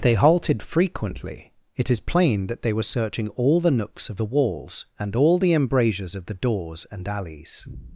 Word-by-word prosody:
They 120 -2 +4
halted 160 - +4
frequently; 165 - -3 0.2
it 125 +1 -1
is 120 - +3
plain 130 - +1
that 115 - -7
they 115 - +1
were 110 - -1
searching 110 0 0
all 135 - +2
the 170 - +4
nooks 120 -3 0
of 105 - -9
the 110 - -1
walls 115 - -1
and 105 +1 -5
all 155 +8 +5
the 180 -2 +3
embrasures 115 - +1
of 95 -3 -9
the 105 - -7
doors 95 -7 -3
and 100 -2 -10
alleys. 95 -7 -4
115 Hz, 190 wpm, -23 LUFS, 100-140 Hz, 0.2 s, all